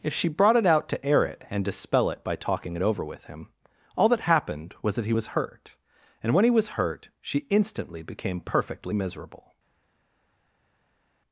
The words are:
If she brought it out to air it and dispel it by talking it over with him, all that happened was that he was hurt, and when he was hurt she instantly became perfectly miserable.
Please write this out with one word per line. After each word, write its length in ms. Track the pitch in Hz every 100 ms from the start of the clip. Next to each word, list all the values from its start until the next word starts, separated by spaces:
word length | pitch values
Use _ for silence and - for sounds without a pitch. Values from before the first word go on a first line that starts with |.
If 100 | 165
she 120 | - 170
brought 300 | 151 202 240
it 80 |
out 240 | 202 156 -
to 160 | -
air 200 | 139 147
it 180 | 80 - -
and 140 | 101
dispel 460 | 98 - - 131 95
it 140 | -
by 120 | 90
talking 400 | 85 - 92 87
it 60 | 85
over 240 | 98 95
with 200 | 76 80
him, 240 | - 80 - _ _ _ _
all 140 | - 214
that 120 | 240
happened 520 | - 165 - 76 80 -
was 140 | 107
that 100 | 110
he 80 | 107
was 180 | 113 -
hurt, 460 | - 131 - - _ _ _ _ _
and 100 | 113
when 120 | 147
he 60 | 233
was 280 | 233 - -
hurt 300 | 87 78 - _
she 260 | - 143 -
instantly 540 | 202 - - 80 82
became 380 | 80 - 101 90
perfectly 540 | - 151 - 78 90
miserable. 640 | 101 95 80 78 - _ _ _ _ _ _ _ _ _ _ _ _ _ _ _ _ _ _ _